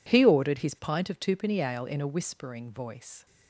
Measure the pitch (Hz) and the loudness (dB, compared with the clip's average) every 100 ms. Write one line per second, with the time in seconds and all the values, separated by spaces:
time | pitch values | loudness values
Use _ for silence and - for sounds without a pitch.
0 | - 240 262 147 135 135 156 - - 156 | 6 6 8 6 2 -2 -4 -6 -4 -4
1 | 185 180 - 190 208 202 135 123 123 143 | -4 -4 -4 -2 -2 -2 -2 -4 -4 -4
2 | 143 160 - - 135 117 120 107 120 120 | -2 -4 -6 -10 -12 -10 -12 -10 -10 -10
3 | - - _ _ | -16 -20 _ _